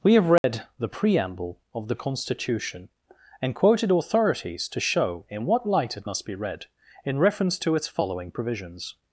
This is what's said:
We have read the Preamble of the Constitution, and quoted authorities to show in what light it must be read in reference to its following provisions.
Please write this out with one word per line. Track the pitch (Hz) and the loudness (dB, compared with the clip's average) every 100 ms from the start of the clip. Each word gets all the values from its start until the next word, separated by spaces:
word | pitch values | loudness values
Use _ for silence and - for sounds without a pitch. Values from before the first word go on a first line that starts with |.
We | 190 | 8
have | 226 170 | 6 8
read | 170 127 110 - _ | 6 4 -2 -12 _
the | 117 | -8
Preamble | - 214 175 95 92 87 - _ | 0 2 2 0 -6 -8 -10 _
of | 113 107 | -10 -6
the | |
Constitution, | 117 139 131 - 123 - 113 - 90 101 _ _ - - - | -4 -4 -6 -6 -6 -2 -2 -4 -10 -18 _ _ -20 -20 -6
and | 131 | -6
quoted | 120 196 226 208 | 4 4 4 2
authorities | 175 - 226 208 127 90 85 - | 2 2 2 2 0 -6 -8 -6
to | 120 | -4
show | - 180 110 87 - | -2 0 -2 -4 -10
in | 107 | -8
what | 127 240 214 | -2 -2 0
light | 190 120 | -2 -2
it | 104 | -8
must | 101 95 | -8 -8
be | - 95 | -8 -6
read | 101 82 - _ _ - | -6 -6 -12 _ _ -10
in | 143 135 | -4 2
reference | 190 - 185 - | 2 2 -2 0
to | - | 0
its | 160 - | 0 -2
following | - 95 90 90 | -4 -2 -4 -6
provisions. | - 117 110 90 87 - - _ | -6 -4 -6 -8 -14 -16 -18 _